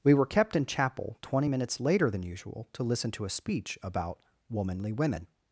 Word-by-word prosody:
We 145 0 +10
were 135 -1 +6
kept 215 +8 +3
in 150 -4 +4
chapel 130 -4 -1
twenty 135 +2 +1
minutes 130 -4 0
later 155 - +4
than 100 -4 -4
usual 95 +6 -10
to 130 - -4
listen 120 0 0
to 105 - -6
a 95 - -5
speech - - -3
about - - -5 0.3
womanly 100 -1 -3
women. 110 - 0
120 Hz, 195 wpm, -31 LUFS, 105-140 Hz, 0.3 s, We